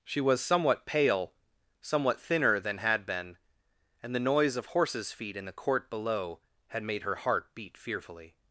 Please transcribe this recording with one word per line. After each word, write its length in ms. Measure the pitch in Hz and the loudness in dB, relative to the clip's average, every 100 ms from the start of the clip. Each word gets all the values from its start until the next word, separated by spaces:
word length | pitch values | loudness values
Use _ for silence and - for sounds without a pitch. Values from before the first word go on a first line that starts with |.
She 180 | - 147 | -4 0
was 200 | 135 127 | 4 2
somewhat 440 | - 180 156 120 | 4 2 4 0
pale, 480 | - 151 143 98 90 _ _ _ _ _ | 0 2 4 4 -2 _ _ _ _ _
somewhat 380 | - 151 131 117 | -2 2 2 0
thinner 400 | - 165 127 101 | -2 2 4 2
than 200 | 101 101 | 0 -2
had 260 | 110 110 | 0 0
been, 320 | 101 92 90 87 _ _ _ _ _ _ | 0 -6 -8 -16 _ _ _ _ _ _
and 120 | 120 | -4
the 60 | 123 | -2
noise 360 | 127 147 147 123 | 2 4 2 0
of 100 | - | -2
horses' 460 | 175 160 117 101 | 0 0 -2 -8
feet 240 | - 107 98 | -10 -10 -8
in 100 | |
the 80 | 98 | -10
court 360 | - - 131 - | -6 -2 -2 -2
below 520 | 110 110 107 90 82 _ _ _ | -6 -2 -2 -4 -8 _ _ _
had 140 | 113 | -6
made 200 | 107 104 | -4 -4
her 140 | 101 95 | -4 -4
heart 340 | 127 101 - | 0 -2 -4
beat 220 | - 98 - | -16 -16 -12
fearfully. 600 | - 104 - 85 82 _ _ | -8 -8 -8 -16 -18 _ _